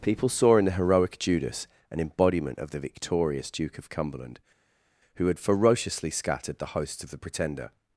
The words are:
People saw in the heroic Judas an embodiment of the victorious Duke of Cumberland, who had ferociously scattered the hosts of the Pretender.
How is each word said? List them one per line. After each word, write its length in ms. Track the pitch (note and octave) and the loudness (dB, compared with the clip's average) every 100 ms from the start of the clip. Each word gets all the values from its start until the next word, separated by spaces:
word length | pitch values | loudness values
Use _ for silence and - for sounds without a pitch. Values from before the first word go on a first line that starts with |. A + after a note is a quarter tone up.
People 280 | - G#2+ B2+ | 0 0 0
saw 280 | - A#2+ A2 | 4 6 8
in 80 | |
the 60 | F#2+ | 6
heroic 480 | F2+ F2+ F#2+ F2+ - | 2 4 4 4 -2
Judas 480 | - E2+ B1+ - - _ _ | 0 0 0 -6 -14 _ _
an 80 | D#2+ | -4
embodiment 580 | D#2+ - F#2 F2 C#2+ A#1 | -4 2 4 4 -4 -8
of 140 | C#2+ | -8
the 80 | D2 | -8
victorious 720 | C2+ - - E2+ D#2+ C#2 - | -10 -10 -4 0 0 -2 -6
Duke 260 | - D#2 - | -6 -6 -8
of 120 | - | -10
Cumberland, 500 | - D#2 C2+ B1 A#1+ _ _ _ _ _ _ _ - | -6 -6 -6 -12 -16 _ _ _ _ _ _ _ -2
who 100 | F2+ | 0
had 120 | E2 | 0
ferociously 720 | - G2+ A2+ A#2+ - - D#2+ | 0 4 4 4 -2 -6 -6
scattered 480 | - - C#2+ - C#2+ | -4 -4 -4 -6 -8
the 140 | D2+ | -6
hosts 320 | D#2+ D2 - | -6 -6 -10
of 60 | - | -14
the 80 | C#2+ | -14
Pretender. 520 | - - D#2+ C#2 A#1 _ _ | -12 -6 -6 -6 -12 _ _